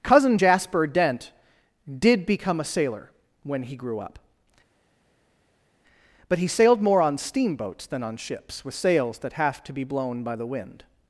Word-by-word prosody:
"Cousin 255 -4 +7
Jasper 185 -3 +4
Dent 145 -5 0 0.7
did 225 - +5
become 190 -4 -1
a 155 - -4
sailor, - - -3 0.3
when 140 -2 -5
he 130 +3 -12
grew 125 -4 -7
up. 100 - -13 2.1
But 180 - +1
he 180 - 0
sailed 230 +4 +6
more 200 -3 +5
on 150 -3 +2
steamboats 165 - -4
than 135 -5 -7
on 110 0 -7
ships 125 - -10
with 135 - -10
sails 145 - +1
that - - -9
have 145 -2 -2
to - - -13
be 135 -1 -6
blown 130 -3 -5
by 120 0 -6
the 115 0 -8
wind. 135 +2 -10
150 Hz, 160 wpm, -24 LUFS, 130-185 Hz, 2.1 s, Cousin